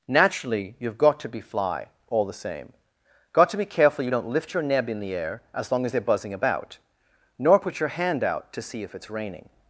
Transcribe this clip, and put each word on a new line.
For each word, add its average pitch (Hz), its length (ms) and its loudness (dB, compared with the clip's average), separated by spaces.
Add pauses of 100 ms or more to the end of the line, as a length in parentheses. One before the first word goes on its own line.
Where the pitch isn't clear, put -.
Naturally, 123 720 0
you've 113 180 -8
got 147 240 4
to 127 80 -10
be 110 120 -8
fly, 90 460 -4 (220)
all 110 160 2
the 98 80 -8
same. 80 400 -10 (600)
Got - 160 8
to 208 80 -6
be 202 80 -2
careful 147 380 4
you 123 80 -2
don't 117 200 -2
lift 147 240 -4
your 175 100 -2
neb 135 260 0
in 107 120 -4
the 95 140 -4
air 87 280 -6 (100)
as - 180 -6
long 127 140 2
as 120 80 -4
they're 123 80 0
buzzing 101 320 0
about, 98 460 -2 (600)
nor 165 200 6
put 190 240 -4
your 156 80 0
hand 165 340 -2
out 85 300 -2
to 117 100 -8
see 110 220 -8
if 92 100 -12
it's - 160 -14
raining. 107 380 -8 (220)